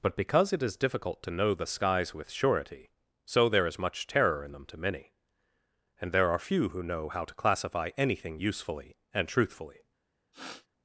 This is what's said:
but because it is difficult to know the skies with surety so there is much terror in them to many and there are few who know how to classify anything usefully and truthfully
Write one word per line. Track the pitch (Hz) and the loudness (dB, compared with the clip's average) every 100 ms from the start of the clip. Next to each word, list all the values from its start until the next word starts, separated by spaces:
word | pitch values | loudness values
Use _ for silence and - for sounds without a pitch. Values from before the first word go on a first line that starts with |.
but | 98 - | 0 0
because | - 151 196 | 2 4 4
it | 175 | 0
is | 123 | -2
difficult | - 131 117 - - | 0 -2 0 -4 -6
to | - | -6
know | 87 107 | 0 2
the | 90 82 | 2 -2
skies | - 95 92 87 | 0 2 2 0
with | 82 76 | -6 -10
surety | - 135 90 - 71 - _ _ _ | 0 2 2 -2 -14 -18 _ _ _
so | - 123 117 | 0 4 6
there | 104 85 | 4 2
is | - | 0
much | 90 - - | -4 -4 -2
terror | 143 107 73 | 2 2 2
in | 71 | -6
them | 71 71 | -12 -14
to | 78 | -4
many | 92 85 - _ _ _ _ _ _ _ _ _ | -4 -4 -12 _ _ _ _ _ _ _ _ _
and | 90 | 0
there | 92 92 | 2 4
are | 85 | 2
few | - 190 101 | 0 0 0
who | 92 | -2
know | 85 85 78 | -4 -4 -4
how | 87 | -6
to | 82 | -8
classify | - 110 95 87 87 82 - | 0 2 2 -2 -4 -4 0
anything | 139 98 85 78 | 0 0 -6 -2
usefully | 101 - - 76 - - _ | -2 -2 -6 -8 -10 -20 _
and | 104 87 | -2 0
truthfully | - 107 - 76 - _ _ _ _ _ - - - _ _ | 2 2 -2 -14 -14 _ _ _ _ _ -16 -16 -16 _ _